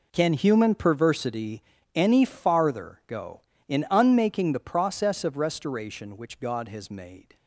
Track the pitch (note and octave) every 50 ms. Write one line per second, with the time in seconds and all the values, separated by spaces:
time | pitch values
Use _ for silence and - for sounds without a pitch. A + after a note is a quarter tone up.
0 | _ _ - - E3+ E3+ D#3+ C3+ - G3+ G#3+ A3 A3+ A3+ G#3 - - F3 D#3 C3+
1 | D#3 E3 D3 - - C3 A2+ A2+ A2 G#2+ A2 A#2 _ _ _ _ _ _ _ D#3+
2 | F3+ G#3+ A#3+ C4 C4 - - - - F#3 E3+ E3 D#3+ D3+ A#2+ G#2+ E2+ - - _
3 | _ _ A#2 G#2+ F2+ E2+ E2+ - _ _ _ _ _ - C#3 C#3+ D3+ - G3 G#3
4 | B3 B3+ B3+ A#3+ A3+ G#3+ - - F#3 E3 C#3 A#2+ _ - - E3+ F#3 G3 - -
5 | G#3 G#3 F#3+ - - D#3+ C3+ C#3+ D3+ D#3 - - - D3+ C3 A2+ G#2+ G#2+ - -
6 | A2 G#2 G2+ G2+ A#2+ - - _ C3 A#2+ A#2+ A#2 A#2 G#2 G#2+ G#2+ F#2+ - G#2 F#2+
7 | F2+ F2 F#2 F2+ _ _ _ _ _